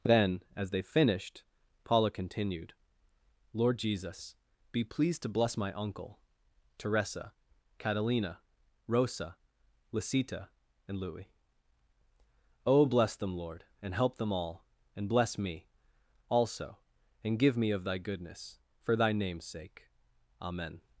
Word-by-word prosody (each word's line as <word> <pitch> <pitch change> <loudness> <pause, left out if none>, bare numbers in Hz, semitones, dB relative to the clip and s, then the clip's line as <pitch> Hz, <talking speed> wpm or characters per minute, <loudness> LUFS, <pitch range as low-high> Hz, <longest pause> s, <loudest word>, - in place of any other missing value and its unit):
Then, 105 -7 +6
as 100 -2 -4
they 95 -2 0
finished, 115 - +2 0.4
Paula 110 -2 +5
continued, 95 -2 -5 0.8
"Lord 120 +2 +3
Jesus, 105 -3 -4 0.4
be 120 - +1
pleased 155 +8 0
to 125 - -2
bless 115 +2 +1
my 100 -3 -2
uncle, 105 -1 -8 0.6
Teresa, 105 -1 -1 0.4
Catalina, 105 -3 0 0.5
Rosa, 120 +2 0 0.5
Lisita 135 0 -1 0.4
and 100 - -5
Louis. 95 0 -8 1.3
Oh, 140 +4 +9
bless 120 -6 +4
them, 95 -3 -4
Lord, 85 -1 -9 0.2
and 100 -2 -6
help 125 +6 +2
them 110 -4 -2
all. 85 -3 -4 0.3
And 100 0 -5
bless 120 -2 +4
me, 90 -10 -5 0.6
also, 120 -2 +1 0.4
and 110 0 0
give 140 -2 +6
me 110 -2 +3
of 100 -3 -1
Thy 95 -1 -1
goodness, 90 -3 -9 0.2
for 115 - +3
Thy 115 -1 +5
name's 90 -6 -2
sake, - - -13 0.5
Amen." 85 -2 -7
105 Hz, 125 wpm, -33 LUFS, 95-115 Hz, 1.3 s, Oh